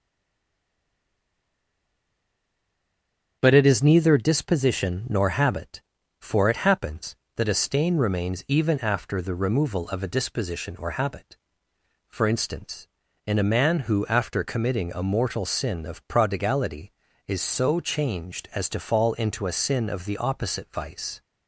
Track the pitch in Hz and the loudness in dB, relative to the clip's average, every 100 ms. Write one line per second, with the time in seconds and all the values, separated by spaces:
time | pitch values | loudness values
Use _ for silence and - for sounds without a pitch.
0 | _ _ _ _ _ _ _ _ _ _ | _ _ _ _ _ _ _ _ _ _
1 | _ _ _ _ _ _ _ _ _ _ | _ _ _ _ _ _ _ _ _ _
2 | _ _ _ _ _ _ _ _ _ _ | _ _ _ _ _ _ _ _ _ _
3 | _ _ _ _ 131 139 135 120 143 165 | _ _ _ _ 6 8 8 6 6 6
4 | 160 143 147 160 - 156 127 - 92 90 | 6 4 4 0 0 2 2 0 -2 -4
5 | 117 101 98 98 139 92 - - _ _ | 0 2 2 4 0 0 -10 -20 _ _
6 | _ _ - 110 101 117 - 196 78 78 | _ _ -2 2 2 2 0 0 -2 -8
7 | - - _ - 107 98 - 139 170 170 | -14 -16 _ -4 0 0 0 0 2 2
8 | 113 90 90 92 - 143 160 147 110 101 | 2 0 -2 -4 0 0 2 0 0 -2
9 | - 98 90 90 95 120 147 98 - 95 | -2 -4 -2 -2 0 2 0 -2 -4 -4
10 | 92 127 - - 90 82 - 82 87 - | -2 -2 -4 -4 -4 -6 -8 -6 -6 -2
11 | 135 - _ - _ _ _ _ _ _ | -4 -4 _ -20 _ _ _ _ _ _
12 | _ - 110 110 - - - - - _ | _ 0 0 2 -4 -8 -12 -18 -18 _
13 | _ _ - 107 101 113 143 170 113 101 | _ _ -2 0 2 2 2 0 0 -2
14 | - 117 - 101 87 113 117 120 85 - | 0 -2 0 -4 -2 -2 -2 -2 -4 -4
15 | 95 104 123 113 92 - 127 85 80 90 | -2 0 0 -2 -4 -4 -2 -4 -6 -12
16 | _ 120 107 95 98 139 110 76 98 _ | _ 0 2 0 -2 -2 -2 -6 -14 _
17 | _ _ - 95 - - 131 170 - - | _ _ -6 -6 -4 -2 0 0 -2 -2
18 | 143 90 87 - - 104 95 98 - 110 | -2 -4 -6 -12 -10 -6 -4 -6 0 2
19 | 113 113 110 - 95 - - 135 107 95 | 2 0 -2 -2 -4 -4 -2 -2 -2 -4
20 | 92 101 123 135 104 - - - 78 - | -6 -4 -4 -4 -6 -6 -8 -8 -8 -10
21 | - - _ _ | -12 -12 _ _